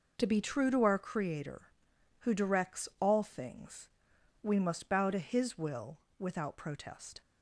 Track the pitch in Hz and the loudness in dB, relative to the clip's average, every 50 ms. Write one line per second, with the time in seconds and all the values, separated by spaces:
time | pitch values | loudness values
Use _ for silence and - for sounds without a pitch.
0 | _ _ _ - 247 196 220 214 - - - 285 269 262 247 262 233 208 196 196 | _ _ _ -2 0 2 2 0 0 0 0 2 2 4 4 6 6 4 4 2
1 | - - - 220 196 175 160 147 139 - - - - _ _ _ _ _ _ _ | -2 -4 -2 -2 -2 0 -2 -4 -6 -8 -10 -14 -16 _ _ _ _ _ _ _
2 | _ _ _ _ - 240 220 185 202 190 196 185 180 - - - - - _ _ | _ _ _ _ 0 0 2 2 2 2 2 2 2 -2 -6 -10 -12 -12 _ _
3 | 196 196 214 214 208 - - - 127 120 104 - - - - - - _ _ _ | 4 4 4 4 2 -2 -8 -10 -10 -10 -10 -14 -16 -16 -16 -18 -18 _ _ _
4 | _ _ _ _ _ _ _ _ - 208 208 196 185 175 165 - - _ 196 190 | _ _ _ _ _ _ _ _ 0 2 2 4 4 2 0 -2 -2 _ 2 2
5 | 196 196 190 196 147 - - 247 254 240 - - 160 151 139 120 104 120 160 _ | 2 2 0 -2 -4 0 0 0 0 0 -4 -4 -4 -4 -4 -6 -8 -10 -14 _
6 | _ _ _ _ 190 180 - 175 151 143 - - - 160 147 - - - - - | _ _ _ _ -6 -4 -2 -2 -4 -6 -6 -8 -8 -8 -8 -8 -10 -12 -12 -12
7 | - - - - _ _ _ _ | -16 -18 -18 -20 _ _ _ _